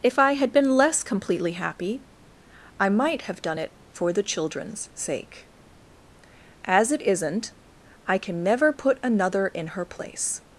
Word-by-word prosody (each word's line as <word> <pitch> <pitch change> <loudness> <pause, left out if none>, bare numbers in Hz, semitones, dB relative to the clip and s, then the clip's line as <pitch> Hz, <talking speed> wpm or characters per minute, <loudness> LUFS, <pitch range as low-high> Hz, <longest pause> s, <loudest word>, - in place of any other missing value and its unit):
If 250 +2 +3
I 275 0 +7
had 270 -3 +1
been 275 -1 +5
less 285 +3 +5
completely 180 -6 -2
happy, 190 +7 -5 0.7
I 195 - +4
might 270 +8 +1
have 190 -2 -8
done 160 -2 -4
it - - -7 0.2
for 175 0 -1
the 205 +3 0
children's 195 +3 -5
sake. - - -7 1.1
As 195 +6 +5
it 300 - 0
isn't, 185 +6 -1 0.5
I 185 - +3
can 180 -3 -6
never 245 +11 +4
put 270 -3 +1
another 195 -4 +2
in 165 -3 -7
her 180 +1 -6
place. 175 - -4
205 Hz, 155 wpm, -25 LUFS, 180-265 Hz, 1.1 s, I